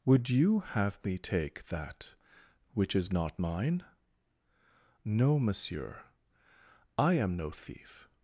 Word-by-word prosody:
Would 130 -1 +5
you 185 +12 +5
have 100 - -2
me 95 -2 -2
take 80 -7 -3
that - - -9 0.6
which 100 0 0
is 95 0 0
not 80 -3 -1
mine? 105 - -1 1.2
No, 125 +8 +3
monsieur, 110 -8 0 0.9
I 180 - +5
am 95 - +1
no 80 -3 -5
thief." - - -16
100 Hz, 115 wpm, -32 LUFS, 90-135 Hz, 1.2 s, Would